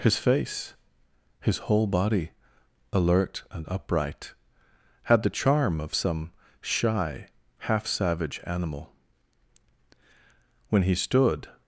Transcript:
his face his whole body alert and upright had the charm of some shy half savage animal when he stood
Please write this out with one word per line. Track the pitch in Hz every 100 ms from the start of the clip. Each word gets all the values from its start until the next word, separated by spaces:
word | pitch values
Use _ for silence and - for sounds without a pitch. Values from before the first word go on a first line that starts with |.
his | 113 -
face | - 139 127 - - - _ _ _ _ _ _
his | - 92 -
whole | 107
body | 107 92 101 107 80 _ _ _ _ _ _
alert | 98 87 90 95 - -
and | 92 80
upright | 95 - 85 73 - - - _ _ _ _ _ _
had | - 117
the | 107 -
charm | 131 147 123 80
of | 76
some | - 92 80 80 _ _ _
shy | - - 113 110 80 67 98 _ _ _ -
half | 107
savage | - - 92 82 80 - -
animal | 87 85 73 78 _ _ _ _ _ _ _ _ _ _ _ _ _ _ _ _ _ _
when | 104
he | 92
stood | 90 - 131 127 76 - -